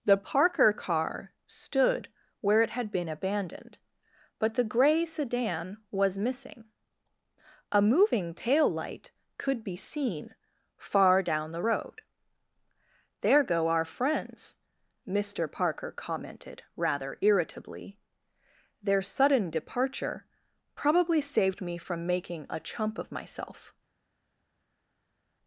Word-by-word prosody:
The 200 -1 +6
Parker 270 - +4
car 170 +1 -3
stood 280 - 0 0.3
where 215 +2 +4
it 230 - -3
had 235 -3 -4
been 180 -4 -2
abandoned, 190 +4 -5 0.6
but 220 0 0
the 245 - +3
gray 285 +9 +3
sedan 235 - -2
was 195 -1 +1
missing. 235 +1 -4 1.1
A 205 -1 +5
moving 220 - +3
tail 275 - +3
light - - -6 0.3
could 270 -5 -2
be 190 -4 -5
seen 225 - -2 0.4
far 190 -1 +4
down 155 -3 -2
the 170 +1 -5
road. 230 - -2 1.2
"There 295 - +6
go 170 -9 0
our 165 0 +2
friends," 260 - -1 0.4
Mister 205 -4 +2
Parker - - -2
commented - - -8
rather 135 -1 -2
irritably. 200 0 0 0.8
"Their 195 -1 +2
sudden 260 0 +4
departure 245 - -3 0.5
probably 325 +1 +3
saved 195 -10 +1
me 175 -1 -5
from 170 0 -6
making 175 -3 -3
a - - -4
chump 215 +6 -4
of - - -7
myself." - - -5
205 Hz, 110 wpm, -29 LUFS, 175-255 Hz, 1.2 s, The